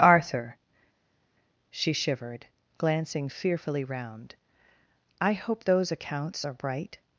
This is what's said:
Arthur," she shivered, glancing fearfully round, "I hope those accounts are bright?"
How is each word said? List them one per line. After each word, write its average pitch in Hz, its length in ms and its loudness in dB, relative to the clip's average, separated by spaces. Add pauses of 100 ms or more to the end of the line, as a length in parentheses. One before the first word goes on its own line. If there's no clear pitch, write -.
Arthur," 139 560 4 (1120)
she - 200 -2
shivered, 120 540 -4 (320)
glancing 160 500 -2
fearfully 156 560 -2
round, 123 540 -12 (840)
"I 202 120 2
hope 220 320 -4
those 185 260 4
accounts 147 560 -6
are 143 80 -6
bright?" 135 460 -6 (200)